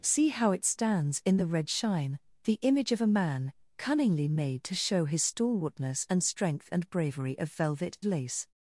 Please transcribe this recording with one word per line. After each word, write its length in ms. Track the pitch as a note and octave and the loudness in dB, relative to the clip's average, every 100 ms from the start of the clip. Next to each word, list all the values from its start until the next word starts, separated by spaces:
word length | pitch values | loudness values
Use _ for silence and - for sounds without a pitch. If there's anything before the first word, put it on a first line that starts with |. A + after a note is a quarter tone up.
See 260 | - - D4+ | 0 2 2
how 220 | A#3+ A3+ | 4 2
it 140 | F#3 | 2
stands 560 | - - A3 G3 D3 C#3+ | -2 0 0 2 0 0
in 120 | - F#3+ | 2 2
the 80 | |
red 240 | F3 E3 D#3 | 4 0 -2
shine: 480 | - A3+ F3 C#3 C#3+ _ - | -2 0 0 -2 -6 _ -6
the 140 | - G#3+ | -2 0
image 280 | C4 C#4 B3 | 2 2 2
of 120 | A3+ | 2
a 40 | A3 | 2
man, 460 | G#3 E3+ C3+ C3+ - - - | 2 2 -2 -4 -8 -20 -10
cunningly 520 | B3+ D4+ B3+ D#3+ D3 | -2 2 2 2 2
made 360 | D#3 C#3 C3 | 0 0 -4
to 100 | - | -6
show 300 | F#3 - F#3+ | -4 0 0
his 180 | D3+ D#3+ | 0 0
stalwartness 840 | - - A#3 A3+ D#3 - C3 C3+ - | -2 0 0 0 -2 -4 -4 -4 0
and 160 | F#3 | 0
strength 460 | - - F3+ C#3+ - | 0 -2 -2 -2 -2
and 160 | F3+ E3+ | -4 -2
bravery 480 | F3+ D#3 C3+ C3 C3 | -2 -2 -2 -6 -4
of 140 | D#3 | -6
velvet 460 | - D#3 D3 F3 - | -2 -2 -2 -6 -4
lace! 420 | G#3 E3+ B2+ - - _ | -2 -2 -4 -8 -10 _